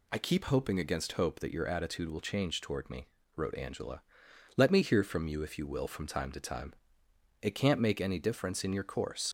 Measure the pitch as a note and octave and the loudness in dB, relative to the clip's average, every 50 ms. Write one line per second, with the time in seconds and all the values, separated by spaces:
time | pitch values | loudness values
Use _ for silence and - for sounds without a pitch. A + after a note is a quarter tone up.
0 | _ _ - A2 - - E3+ F#3+ - - C3+ C3 C3 - G2 F#2 E2 D2 E2+ E2 | _ _ -6 -4 0 2 2 2 2 2 2 2 4 2 0 0 2 0 0 -2
1 | - - - - F#2 D#2+ - - - - - E2+ D#2+ - F2 E2+ E2+ E2 - - | -2 -4 0 0 0 0 0 -2 -6 -4 -2 -2 -2 0 0 -2 -2 -4 -4 -4
2 | F2 D#2+ D#2 D2+ - - - G2+ G2 E2+ - - - - D2 C2+ - - B1 B1+ | -4 -4 -4 -6 -4 -2 -2 -2 -2 -2 -4 -6 -4 -4 -4 -4 -4 -6 -10 -10
3 | C#2 _ _ _ _ _ _ - D#2 - - - C2+ C2 - - - A#1 B1+ - | -10 _ _ _ _ _ _ -4 -4 -4 -4 -4 -6 -8 -8 -8 -8 -8 -8 -10
4 | _ _ - - - - - - - - - - C3 C3+ F#3+ G3 D#3 - C3 G2+ | _ _ -20 -20 -20 -20 -20 -20 -20 -2 6 6 6 8 8 6 6 8 6 6
5 | G2 - - E2+ D#2+ D#2 D2+ D2+ D2+ D2 - - D2+ C#2+ C#2 B1+ C#2 - - - | 6 4 0 -2 0 0 -2 -2 -4 -4 -4 -6 -6 -4 -2 -4 -4 -4 -4 -8
6 | D#2 D2+ - D2+ C2+ C2+ C2+ F2 - - - B1 C#2 E2 - - _ _ _ _ | -8 -4 -2 -4 -4 -4 -6 -8 -8 -6 -6 -6 -8 -10 -14 -18 _ _ _ _
7 | _ _ _ _ _ _ _ _ - G#2 - - - C#3 D3 - A#2 A2 G2+ - | _ _ _ _ _ _ _ _ -4 -4 0 2 4 4 4 4 4 2 2 2
8 | F#2 F#2+ F#2 E2+ D#2 G#2+ A#2 - - F#2 F#2+ - - F#2+ F#2+ G2 G2 - - A#2 | 0 0 0 0 0 -2 -2 0 -4 -4 -2 -2 -2 0 -2 -2 -2 -2 -2 -2
9 | G#2 - - - - - | -2 -2 -4 -4 -4 -4